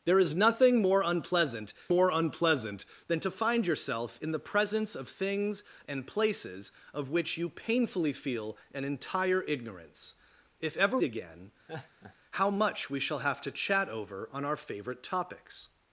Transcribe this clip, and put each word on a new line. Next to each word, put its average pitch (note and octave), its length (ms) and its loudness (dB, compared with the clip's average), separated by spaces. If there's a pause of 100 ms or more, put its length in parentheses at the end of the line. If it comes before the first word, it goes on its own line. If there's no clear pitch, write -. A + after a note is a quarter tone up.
There F#3 160 4
is D#3 160 4
nothing A3+ 460 6
more F#3+ 240 4
unpleasant D#3+ 680 0 (120)
more F3+ 260 6
unpleasant D3+ 760 2 (180)
than E3 140 0
to F#3+ 100 0
find A3+ 380 0
yourself A#2+ 520 -2
in D#3 120 -4
the D#3 80 -4
presence G#3 560 0
of C3 120 -8
things G3+ 540 -2 (260)
and C3+ 200 -6
places A2+ 640 -2 (200)
of C3+ 180 -6
which E3 280 0
you E3+ 120 -4
painfully G#3+ 640 0
feel A2+ 460 -6 (160)
an C3+ 100 -6
entire F#3 600 -2
ignorance. A2+ 720 -6 (440)
If D#3+ 160 -4
ever G3+ 260 2
again, G2 500 -4 (800)
how F#3+ 160 2
much G3+ 400 0
we C#3 120 -4
shall D3 180 -2
have C3 240 -2
to C#3+ 80 -4
chat G3 400 0
over G#2 420 -8
on C#3 140 -4
our D3 100 0
favorite B2 460 -8
topics! - 680 -6 (240)